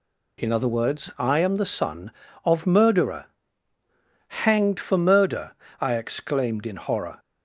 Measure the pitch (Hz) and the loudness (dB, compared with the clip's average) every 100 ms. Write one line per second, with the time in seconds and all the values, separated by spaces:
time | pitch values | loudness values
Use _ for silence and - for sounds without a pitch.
0 | _ _ _ - 113 113 120 117 120 151 | _ _ _ -6 -2 0 0 0 -2 -2
1 | - - 127 147 185 196 196 - 82 80 | -10 -4 0 2 2 0 -4 -2 -4 -4
2 | 95 _ - - - 165 185 180 226 190 | -14 _ -20 -6 0 2 4 4 6 4
3 | 120 80 - _ _ _ _ _ _ _ | 0 -4 -12 _ _ _ _ _ _ _
4 | _ _ _ - 226 214 202 190 - 185 | _ _ _ -2 2 2 2 -2 -2 0
5 | 175 196 190 110 73 _ - - 135 117 | 4 4 4 -2 -8 _ -20 -6 -2 -2
6 | 117 - - 139 123 110 110 95 - 113 | -4 -12 -4 -2 0 -4 -6 -10 -4 -4
7 | 85 - _ _ | -4 -12 _ _